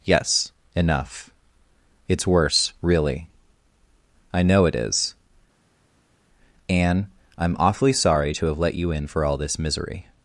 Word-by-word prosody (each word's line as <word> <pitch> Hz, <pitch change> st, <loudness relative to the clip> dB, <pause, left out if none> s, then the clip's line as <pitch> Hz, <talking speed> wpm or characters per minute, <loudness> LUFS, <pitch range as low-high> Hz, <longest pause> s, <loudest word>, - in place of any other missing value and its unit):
"Yes. -, -, +2 dB, 0.2 s
enough. 80 Hz, -6 st, -2 dB, 0.8 s
It's -, -, -1 dB
worse, 85 Hz, -6 st, +3 dB
really." 80 Hz, -1 st, 0 dB, 1.0 s
"I 90 Hz, -, +1 dB
know 95 Hz, +1 st, +5 dB
it 80 Hz, -, +1 dB
is... -, -, 0 dB, 1.5 s
Anne 90 Hz, +1 st, +1 dB, 0.3 s
I'm 85 Hz, +1 st, -1 dB
awfully 105 Hz, +9 st, +3 dB
sorry 75 Hz, -, +2 dB
to 80 Hz, -, -3 dB
have 75 Hz, -1 st, -3 dB
let 85 Hz, -1 st, 0 dB
you 85 Hz, -2 st, -3 dB
in 75 Hz, -2 st, -5 dB
for 80 Hz, +1 st, -3 dB
all 70 Hz, -1 st, -1 dB
this 75 Hz, +1 st, -4 dB
misery." 75 Hz, -3 st, -5 dB
85 Hz, 130 wpm, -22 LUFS, 75-90 Hz, 1.5 s, know